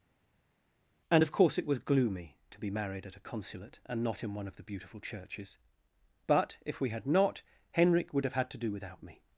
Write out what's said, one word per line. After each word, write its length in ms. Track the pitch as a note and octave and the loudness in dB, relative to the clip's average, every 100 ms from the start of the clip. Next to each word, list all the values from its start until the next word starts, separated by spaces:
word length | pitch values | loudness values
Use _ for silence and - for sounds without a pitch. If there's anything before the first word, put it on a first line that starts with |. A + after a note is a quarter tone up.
| _ _ _ _ _ _ _ _ _ _ _ | _ _ _ _ _ _ _ _ _ _ _
And 100 | E3 | 6
of 120 | D3+ | 6
course 260 | - E3+ - | 6 6 6
it 80 | D3 | -2
was 140 | C3 | -2
gloomy 580 | - C#3 A#2 F#2+ E2 _ _ | 2 2 2 0 -8 _ _
to 80 | - | -8
be 120 | G2+ | -4
married 360 | G#2 G2+ F#2+ F#2+ | -4 -4 -6 -10
at 80 | |
a 60 | - | -14
consulate, 580 | - A2 G2 F#2+ G#2 - | -8 -8 -6 -10 -12 -16
and 180 | - A#2 | -6 -2
not 200 | A#2 G#2+ | -2 -2
in 120 | A2 | -4
one 140 | G2+ G2 | -4 -8
of 80 | - | -10
the 80 | |
beautiful 340 | F#2+ F#2+ - G#2+ | -10 -10 -10 -12
churches, 580 | - G#2 F#2 - G2 - _ _ _ _ _ _ - | -10 -12 -12 -12 -12 -14 _ _ _ _ _ _ 2
but 300 | D3+ - - | 2 2 -8
if 160 | - - | -10 -2
we 80 | B2+ | -2
had 180 | A2 A#2 | -2 2
not 340 | F3 G3 - _ _ _ | 2 2 -2 _ _ _
Henrik 420 | - F3 E3+ - | 4 4 4 0
would 120 | C#3+ | -2
have 80 | B2+ | 0
had 180 | C3 B2 | -2 -4
to 60 | A#2+ | -2
do 160 | A2+ | -4
without 280 | G2+ F2+ F#2 | -4 -8 -12
me. 220 | F2+ - _ | -16 -18 _